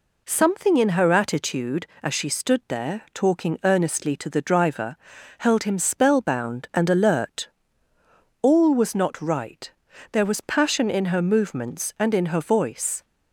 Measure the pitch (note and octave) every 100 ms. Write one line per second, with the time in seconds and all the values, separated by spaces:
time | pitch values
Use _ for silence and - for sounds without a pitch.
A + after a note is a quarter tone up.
0 | _ _ - - D#4+ G4+ G#4 D4+ A3 F3
1 | F3 F3+ G3+ D3+ - C3+ A#2+ D3+ - -
2 | D3+ - D3+ - - B3+ _ A#2+ B2 G#3
3 | - - F#3+ F3+ E3+ D#3+ F#3+ F#3+ E3 -
4 | D3+ C#3 D3+ D3+ - F3+ E3+ - A2+ D#3
5 | - - - - A#3 A3+ G#3+ G3 - -
6 | C4+ C#4+ - B2+ A#2 B2 - E3 E3+ F3+
7 | G#3+ C#3+ A2+ - - _ _ _ _ _
8 | _ _ _ _ B3+ D#4+ D#4+ C4 A3 G3
9 | F3+ - D#3 D3+ A#2 - - _ _ -
10 | - A3+ G3+ G#3+ - - D4+ - A3 G3
11 | F#3 F3+ F3 A3 G3+ C3+ A#2+ D#3+ - -
12 | A3 G#3 F3 E3+ - A3 C3 - - -
13 | _ _ _